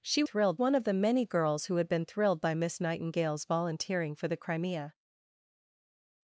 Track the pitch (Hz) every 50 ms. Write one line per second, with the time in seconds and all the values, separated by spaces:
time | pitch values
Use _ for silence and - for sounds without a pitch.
0 | - - - 294 294 285 - 208 208 190 165 160 247 262 285 269 226 214 196 190
1 | 202 214 247 262 240 - - 170 160 151 151 156 - - 180 170 170 170 175 165
2 | 165 - - 208 208 202 180 156 - 165 160 165 170 170 - - 180 165 170 -
3 | 160 165 156 170 165 156 151 151 - - 165 165 175 175 160 160 - - 190 175
4 | 165 147 147 - - 160 165 - - - 170 160 170 185 180 156 143 156 _ _
5 | _ _ _ _ _ _ _ _ _ _ _ _ _ _ _ _ _ _ _ _
6 | _ _ _ _ _ _